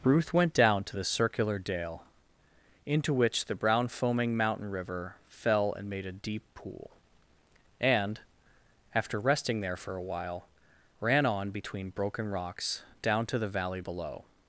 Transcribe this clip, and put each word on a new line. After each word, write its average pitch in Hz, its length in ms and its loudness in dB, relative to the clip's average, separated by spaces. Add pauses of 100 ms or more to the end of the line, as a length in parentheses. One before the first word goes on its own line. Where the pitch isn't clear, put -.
Ruth 147 300 4
went 170 220 4
down 107 300 6
to - 120 -8
the 95 80 -2
circular 107 560 0
dale, 85 440 -4 (800)
into 147 280 0
which 123 340 2
the 101 80 -2
brown 117 340 2
foaming 120 480 0
mountain 107 320 0
river 90 460 -6 (120)
fell 104 500 2
and 101 120 -8
made 98 160 -4
a 92 80 -6
deep 107 300 -6 (120)
pool, - 360 -12 (920)
and, 110 380 2 (760)
after 110 240 0
resting 123 400 0
there 90 160 -2
for 95 240 -8
a 90 60 -6
while, 90 460 -6 (520)
ran 135 240 4
on 101 240 0
between 98 400 -6
broken 104 400 -2
rocks 90 540 -6 (180)
down 113 260 2
to 127 120 -2
the 107 100 -2
valley 92 320 -2
below. 87 460 -6 (240)